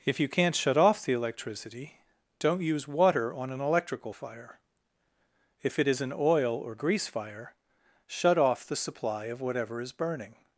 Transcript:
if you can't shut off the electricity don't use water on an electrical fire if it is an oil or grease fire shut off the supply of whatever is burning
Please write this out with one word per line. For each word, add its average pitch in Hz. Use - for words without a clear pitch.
if 139
you 143
can't 175
shut 135
off 196
the 135
electricity 117
don't 170
use 156
water 143
on 131
an 131
electrical 143
fire 117
if -
it 139
is 135
an 135
oil 143
or 117
grease 151
fire 107
shut 175
off 131
the 147
supply 107
of 120
whatever 120
is 127
burning 139